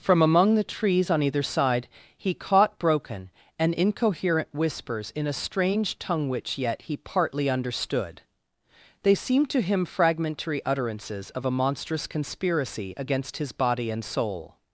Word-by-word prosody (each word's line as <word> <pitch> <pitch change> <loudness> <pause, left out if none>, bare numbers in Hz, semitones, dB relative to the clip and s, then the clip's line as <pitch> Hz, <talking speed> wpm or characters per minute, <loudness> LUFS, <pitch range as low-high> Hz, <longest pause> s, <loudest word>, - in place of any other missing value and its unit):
From 180 -4 +5
among 175 +7 +6
the 215 - +3
trees 185 -4 +1
on 160 -3 +3
either 145 0 +1
side 125 -3 +1 0.3
he 185 -2 -2
caught 200 +4 +4
broken 150 - -1 0.3
and 165 +1 +2
incoherent 180 -3 +1
whispers 120 -8 -3
in 150 +4 -4
a 145 - -2
strange 195 +8 0
tongue 155 -6 -2
which 125 - -3
yet 120 -3 -2
he 150 - -5
partly 145 -5 -1
understood. 125 -2 -2 0.8
They 200 0 +6
seemed 260 +7 +2
to 270 - +2
him 195 -3 +1
fragmentary 165 -3 0
utterances 110 -7 -3
of 130 - -7
a 130 - +1
monstrous 135 +4 -1
conspiracy 145 - -3
against 135 -1 -3
his 145 -5 -4
body 120 -2 0
and 110 +1 -4
soul. 100 -5 -4
150 Hz, 150 wpm, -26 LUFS, 130-180 Hz, 0.8 s, among